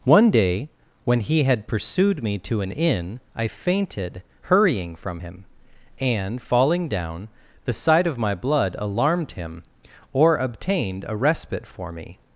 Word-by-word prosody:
"One 220 +2 +8
day, 100 - +2 0.3
when 120 -1 +3
he 150 +8 +2
had 125 -6 +1
pursued 180 - +1
me 100 -2 -2
to 110 +3 -3
an 95 -1 -4
inn, 115 - -1 0.2
I 115 -1 -2
fainted, 110 - -3 0.2
hurrying 150 - +3
from 85 +1 -8
him; 90 +2 -13 0.5
and, 120 -3 -1
falling 150 +9 +2
down, 90 0 -5 0.4
the 125 - -1
sight 160 +8 +4
of 145 -8 -2
my 105 -3 0
blood 125 -3 0
alarmed 140 - 0
him, 85 -2 -10 0.5
or 160 +3 +5
obtained 120 - -3
a 110 - -3
respite 150 +7 0
for 90 -2 -10
me. 85 +2 -13
115 Hz, 150 wpm, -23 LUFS, 95-155 Hz, 0.5 s, One